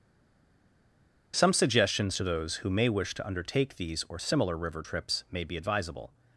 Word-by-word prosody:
Some 175 +2 +6
suggestions 105 - +4
to 105 - -2
those 80 -2 -2
who 100 - -5
may 115 +6 +3
wish 100 - -2
to - - -8
undertake 105 +9 -2
these 80 -4 -4
or - - -10
similar 85 -2 +1
river 80 -1 -6
trips - - -3
may 90 -2 -4
be 85 +1 -7
advisable. 85 0 -3
95 Hz, 160 wpm, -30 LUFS, 85-105 Hz, -, Some